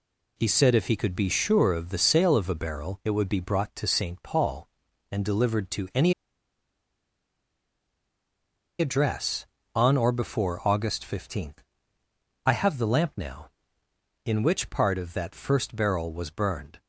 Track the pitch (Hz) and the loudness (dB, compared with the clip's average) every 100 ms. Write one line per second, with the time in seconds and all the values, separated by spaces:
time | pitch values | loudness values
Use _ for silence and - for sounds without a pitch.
0 | _ _ _ _ 113 - 135 117 - 107 | _ _ _ _ 0 4 4 4 2 0
1 | 101 90 95 - - 214 110 82 87 92 | 0 0 -2 -2 2 4 4 0 -4 -2
2 | - 160 185 127 87 80 82 76 78 98 | 2 2 4 2 0 -4 -4 -6 -6 -4
3 | 107 104 98 98 85 98 104 - - - | -2 0 0 -2 0 -2 -2 -4 -4 -2
4 | 87 87 - 165 98 69 - _ _ _ | -4 -8 -4 0 0 -4 -14 _ _ _
5 | _ 101 101 101 120 110 92 - 92 120 | _ -4 0 0 2 0 -2 -6 -2 2
6 | 170 180 _ _ _ _ _ _ _ _ | 2 0 _ _ _ _ _ _ _ _
7 | _ _ _ _ _ _ _ _ _ _ | _ _ _ _ _ _ _ _ _ _
8 | _ _ _ _ _ _ _ - 151 143 | _ _ _ _ _ _ _ -2 0 2
9 | 147 - - - - _ _ 113 123 139 | 0 0 -6 -6 -10 _ _ 2 4 4
10 | 120 120 113 - 95 87 101 104 107 - | 2 2 -2 -2 -2 0 0 2 0 -6
11 | - 98 - - 78 - _ _ _ _ | -6 -8 -6 -6 -6 -12 _ _ _ _
12 | _ _ _ _ - 120 196 139 110 127 | _ _ _ _ -2 2 -2 0 0 2
13 | 170 - 71 73 80 _ _ _ _ _ | 0 -4 -8 -10 -18 _ _ _ _ _
14 | _ _ - 107 120 - - - 107 95 | _ _ -2 0 2 0 -4 0 0 0
15 | 87 92 87 - - 139 - 110 104 90 | -4 -6 -6 -10 -2 -2 -2 -2 0 0
16 | 82 82 82 - 101 80 71 - | -2 -6 -8 -2 -2 -2 -8 -20